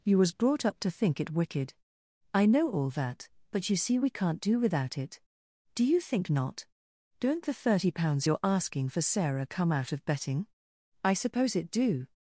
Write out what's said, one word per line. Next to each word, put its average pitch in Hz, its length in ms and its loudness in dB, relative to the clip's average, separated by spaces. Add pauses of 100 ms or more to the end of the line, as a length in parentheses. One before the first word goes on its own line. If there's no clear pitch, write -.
You 202 140 4
was 185 160 4
brought 269 320 0
up 214 140 -2
to 196 100 -2
think 170 300 0
it 151 120 -4
wicked. 151 420 -2 (600)
I 202 120 4
know 269 260 4
all 143 200 -2
that, 131 380 -6 (220)
but 190 180 -4
you 208 60 2
see 247 240 0
we 262 100 0
can't 175 320 -2
do 226 200 0
without 156 380 0
it." - 220 -8 (540)
"Do 240 100 2
you 320 160 4
think 185 320 -2
not?" 135 360 -2 (540)
"Don't 302 240 0
the 277 100 -4
thirty 190 360 2
pounds 156 380 0
you're 156 180 2
asking 175 460 -2
for 165 120 -2
Sarah 139 440 -2
come 170 260 0
out 139 220 -2
of 143 120 -6
betting?" 147 420 -2 (560)
"I 190 100 2
suppose 240 420 -2
it 170 160 -2
do." 202 360 0 (160)